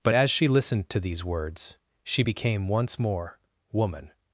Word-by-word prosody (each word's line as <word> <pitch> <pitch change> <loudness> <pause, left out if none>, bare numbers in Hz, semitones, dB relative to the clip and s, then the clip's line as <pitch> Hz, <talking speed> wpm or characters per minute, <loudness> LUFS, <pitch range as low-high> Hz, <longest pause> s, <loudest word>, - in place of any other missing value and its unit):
But 115 0 +4
as 130 +4 +5
she 155 - +5
listened 125 -7 +3
to 105 - 0
these 90 -2 -5
words 80 -2 -4 0.3
she - - +2
became 110 -4 -1
once 115 +5 +1
more 95 -7 -4 0.3
woman. 105 -6 -3
105 Hz, 165 wpm, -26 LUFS, 90-120 Hz, 0.3 s, as